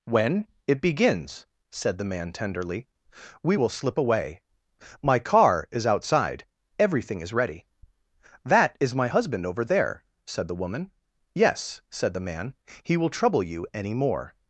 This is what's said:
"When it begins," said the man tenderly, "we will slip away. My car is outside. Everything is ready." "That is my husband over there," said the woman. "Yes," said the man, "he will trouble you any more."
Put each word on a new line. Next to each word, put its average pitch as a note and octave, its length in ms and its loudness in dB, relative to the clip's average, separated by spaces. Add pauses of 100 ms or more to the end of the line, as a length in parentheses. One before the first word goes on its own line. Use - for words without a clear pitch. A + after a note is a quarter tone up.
"When A#2 420 2 (180)
it C#3 160 2
begins," D3+ 640 0 (240)
said F#2+ 300 -4
the G2+ 40 -4
man F2 300 -4
tenderly, F#2 540 -6 (560)
"we F3+ 120 2
will C3+ 160 2
slip B2+ 300 -2
away. A2 440 0 (600)
My C3 160 4
car B2 540 4
is A2 140 -2
outside. G#2 580 0 (340)
Everything C3 420 0
is F2 120 -10
ready." G2 320 -2 (800)
"That F3+ 340 4
is C3 160 2
my B2+ 140 0
husband A#2+ 400 0
over F#2+ 180 -2
there," B2 400 -2 (220)
said F2 220 -6
the F2+ 60 -6
woman. F#2+ 360 -6 (440)
"Yes," - 460 0 (100)
said G2+ 220 -4
the F#2 80 -6
man, F#2 340 -8 (300)
"he E3+ 140 0
will E3 100 0
trouble F#3 340 2
you E2+ 300 -6
any G#2 220 -4
more." A#2+ 400 -2 (160)